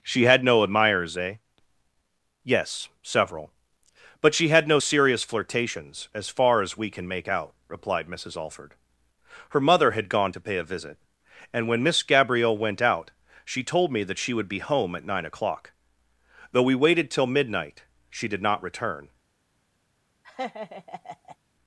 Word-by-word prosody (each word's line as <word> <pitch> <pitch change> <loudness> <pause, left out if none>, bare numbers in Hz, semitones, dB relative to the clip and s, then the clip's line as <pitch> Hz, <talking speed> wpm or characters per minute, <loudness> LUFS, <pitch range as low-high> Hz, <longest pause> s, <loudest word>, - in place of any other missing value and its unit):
"She 125 - +1
had 130 +1 +7
no 120 -4 +6
admirers 100 -4 +2
eh?" 90 +2 -5 1.1
"Yes, - - -2
several. 75 -1 -2 0.7
But 155 -1 +5
she 165 +1 +3
had 160 0 +6
no 150 -2 +5
serious 140 -3 +3
flirtations, 85 -11 -5
as 105 -2 -7
far 125 -3 +3
as 90 -3 -6
we 110 -1 -5
can 90 -2 -12
make 90 -1 -7
out," - - -4
replied - - -5
Missus - - -12
Alford. - - -13 0.7
"Her 145 - 0
mother 175 0 +5
had 110 0 -4
gone 100 -4 0
to - - -15
pay - - -5
a - - -5
visit, - - -11 0.5
and 115 -1 -3
when 115 0 +1
Miss 170 +4 +3
Gabrielle 120 -4 +4
went 105 -3 -4
out - - +1 0.3
she 130 - -5
told 175 +4 0
me 105 -3 -1
that 95 - -7
she 125 - -2
would 110 -5 -4
be 100 - -5
home - - -2
at - - -14
nine - - -4
o'clock. - - -7 0.8
Though 125 - +3
we 130 +1 +3
waited 155 +2 +3
till 130 - 0
midnight 110 - -3 0.3
she 115 - -6
did 100 -2 -6
not 105 0 0
return. 90 -5 -8
115 Hz, 160 wpm, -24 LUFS, 100-130 Hz, 1.1 s, had